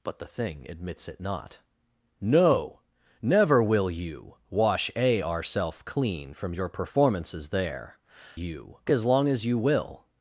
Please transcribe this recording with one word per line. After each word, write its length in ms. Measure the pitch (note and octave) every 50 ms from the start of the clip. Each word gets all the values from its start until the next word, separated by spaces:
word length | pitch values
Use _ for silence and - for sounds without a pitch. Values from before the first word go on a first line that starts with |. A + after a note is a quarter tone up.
| _
But 160 | - - _
the 80 | D#2
thing 380 | - - - A#2 G2 D#2 C#2+ B1 C#2
admits 380 | E2+ E2 F2+ F2+ E2 - -
it 120 | - - -
not. 400 | F#2 G2 G2+ - - - - - _ _ _ _ _ _ _ _ _ _ _ _
No! 600 | G2 G#2+ C3 E3+ F#3 E3 C3+ F#2+ D2+ - - _ _ _ _ _ _ _ _ _ -
never 380 | A2+ E3+ G#3 G#3 D3+ D3 B2
will 300 | A2+ G#2 A2 G#2 F#2+ F#2
you 440 | E2+ E2 F2 E2 D2+ B1+ G1+ - - _ _ _
wash 400 | F2 G2 A2 A2 F#2+ F2 - - -
A 260 | A2+ B2 B2+ A#2 G2+
ourself 640 | D2+ D#2+ E2+ E2 D#2+ - - G#2+ F#2 D#2+ - - -
clean 480 | - - C#3+ C3+ A2+ F2+ D2+ C#2 C2+ C#2+
from 220 | - - F2+ F2
your 140 | F2 F#2 F2
performances 800 | - - F2+ - - C#3 C#3+ C3+ G#2 F2+ - - - E2 D2 D2
there, 500 | - F#2+ F#2 E2 C#2 B1+ G#1+ - - _ _ _ _ - - - -
you 440 | E2 F2 E2+ D#2+ C#2 A1+ - - _ _ -
as 160 | D3+ A#2+ A2
long 240 | A#2+ B2+ C3+ C#3+ C#3+
as 160 | C#3 A#2 G#2
you 140 | A#2+ A#2+ A#2
will 480 | G#2+ C#3 D3+ A2+ - - E2+ - _ _ _ _